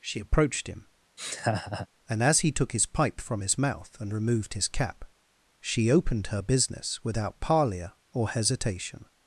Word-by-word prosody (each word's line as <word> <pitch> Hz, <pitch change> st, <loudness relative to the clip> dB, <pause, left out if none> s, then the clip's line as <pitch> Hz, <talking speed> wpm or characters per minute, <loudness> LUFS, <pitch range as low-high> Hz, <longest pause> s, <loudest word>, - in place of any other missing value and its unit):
She -, -, -5 dB
approached 145 Hz, +6 st, +1 dB
him, -, -, -14 dB, 1.2 s
and 115 Hz, 0 st, -1 dB
as 150 Hz, +4 st, +7 dB
he 155 Hz, -2 st, +2 dB
took 135 Hz, -1 st, -1 dB
his 115 Hz, -4 st, +4 dB
pipe -, -, 0 dB
from 100 Hz, -, -5 dB
his 100 Hz, 0 st, +3 dB
mouth 140 Hz, +1 st, -3 dB
and 105 Hz, -2 st, -7 dB
removed 110 Hz, -1 st, -1 dB
his 100 Hz, -5 st, +1 dB
cap, -, -, -4 dB, 0.6 s
she 115 Hz, 0 st, +1 dB
opened 125 Hz, -, +3 dB
her 100 Hz, -2 st, -4 dB
business 115 Hz, +1 st, +1 dB
without 110 Hz, -4 st, -4 dB
parley 145 Hz, -, +2 dB, 0.3 s
or 115 Hz, -5 st, -1 dB
hesitation. 115 Hz, -3 st, -1 dB
115 Hz, 155 wpm, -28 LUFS, 105-130 Hz, 1.2 s, as